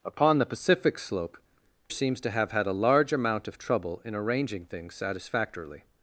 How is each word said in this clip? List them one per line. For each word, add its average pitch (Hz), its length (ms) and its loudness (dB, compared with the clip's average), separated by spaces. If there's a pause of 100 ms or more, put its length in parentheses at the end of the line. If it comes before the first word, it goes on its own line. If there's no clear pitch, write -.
Upon 147 360 4
the 123 80 2
Pacific - 500 2
slope 87 400 -6 (520)
Seems 131 320 -2
to 117 100 -4
have 110 220 0
had 107 140 2
a 95 60 0
large 131 400 4
amount 113 360 0
of - 100 -12
trouble 90 460 -2
in 110 100 -8
arranging 107 520 -2
things 87 280 -12
satisfactorily. 92 920 -6 (180)